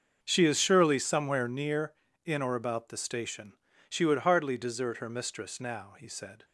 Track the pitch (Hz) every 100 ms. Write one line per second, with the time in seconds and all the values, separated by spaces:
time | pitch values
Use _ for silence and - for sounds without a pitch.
0 | _ _ - - 165 139 - 190 165 135
1 | - 156 143 139 120 127 147 151 151 _
2 | _ _ - 147 127 123 120 117 - 110
3 | - 120 113 - 104 _ _ _ _ -
4 | 165 139 175 175 143 123 120 117 127 110
5 | 117 120 120 - 95 - 123 113 98 -
6 | 110 - 98 107 -